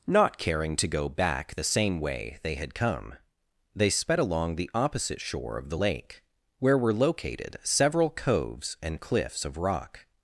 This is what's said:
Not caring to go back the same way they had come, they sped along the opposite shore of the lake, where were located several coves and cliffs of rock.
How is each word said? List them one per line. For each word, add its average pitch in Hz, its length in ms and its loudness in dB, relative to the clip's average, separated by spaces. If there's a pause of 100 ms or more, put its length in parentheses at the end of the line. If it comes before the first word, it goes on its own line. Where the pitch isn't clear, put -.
Not 202 300 4
caring 78 400 0
to - 100 0
go 73 220 0
back 71 460 -2
the - 100 -6
same 98 360 2
way 62 440 -4
they 80 120 -4
had 71 180 -8
come, 69 420 -4 (600)
they 101 140 4
sped 165 320 0
along 85 360 2
the 85 180 -4
opposite - 460 -2
shore 58 380 -6
of 67 120 -8
the 80 80 -2
lake, 82 480 -2 (360)
where 135 180 4
were 117 160 4
located 113 720 0
several 156 480 4
coves 64 720 0
and 80 180 -4
cliffs - 440 -2
of 71 120 -6
rock. 85 500 -4 (160)